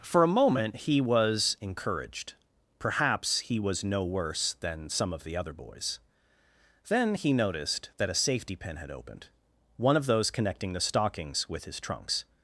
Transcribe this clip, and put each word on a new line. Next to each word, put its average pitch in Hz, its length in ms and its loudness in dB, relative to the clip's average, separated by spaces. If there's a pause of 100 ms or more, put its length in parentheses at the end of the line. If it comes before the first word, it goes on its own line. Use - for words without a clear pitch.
For 170 220 6
a 170 140 4
moment 123 500 2
he 147 120 4
was 113 640 4
encouraged: 92 720 -6 (460)
perhaps - 640 0
he 117 180 -2
was 98 240 0
no 101 200 0
worse 87 560 -2
than 80 300 -6
some 92 240 -2
of 78 100 -8
the 80 140 -6
other 82 160 -4
boys. - 460 -8 (880)
Then 226 240 2
he 160 220 2
noticed 92 640 0
that 98 120 0
a 85 120 0
safety 120 340 -2
pin 80 220 -8
had 73 120 -10
opened; 60 380 -14 (480)
one 135 220 4
of 143 80 0
those 110 240 4
connecting 98 420 -2
the 90 80 -4
stockings 92 720 -2
with 78 160 -8
his - 160 -12
trunks. - 420 -6 (200)